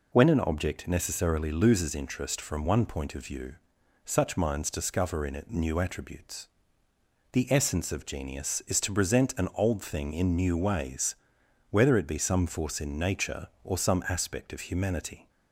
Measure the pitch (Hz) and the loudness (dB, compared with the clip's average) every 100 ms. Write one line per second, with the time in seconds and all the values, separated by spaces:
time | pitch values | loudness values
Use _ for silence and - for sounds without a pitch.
0 | _ 120 151 143 85 78 78 - - 87 | _ 6 8 6 2 0 -2 -4 -2 0
1 | - - 85 80 78 80 110 101 80 73 | 0 0 0 2 0 4 4 4 2 -4
2 | 69 - 71 - - 76 76 110 104 82 | -8 -8 -6 -6 -6 -4 2 2 2 -4
3 | 73 - - 65 64 - _ _ _ _ | -6 -8 -10 -10 -10 -12 _ _ _ _
4 | - - 147 - 80 73 78 - - - | -2 0 0 0 0 0 -4 -6 -4 -2
5 | 90 82 73 71 - 85 80 80 90 - | -2 -2 -4 -6 -6 -2 0 0 -2 -4
6 | 71 - - - - _ _ _ _ _ | -12 -16 -14 -16 -16 _ _ _ _ _
7 | _ _ _ 127 127 135 - 87 - 73 | _ _ _ 0 4 2 4 0 -2 -8
8 | - 71 65 67 - - - - - 98 | -6 -8 -6 -6 -6 -6 -2 -2 0 0
9 | 92 123 127 - 92 - 110 107 - 80 | 4 4 4 0 -4 2 2 0 -4 -6
10 | 73 78 92 87 92 85 98 92 65 65 | -4 0 0 2 2 2 0 -2 -4 -4
11 | - - _ _ _ _ _ 101 135 117 | -6 -6 _ _ _ _ _ 4 6 6
12 | 78 78 - 92 87 - 78 - 76 73 | 2 -4 0 2 2 -2 -6 -6 -6 -2
13 | 90 95 - - - _ - 92 - 90 | -2 -2 -4 -6 -12 _ -6 -2 2 0
14 | - 87 - 65 - - - 90 95 85 | 0 -4 -4 -8 -10 -14 -6 -2 0 -2
15 | - - _ _ _ | -6 -14 _ _ _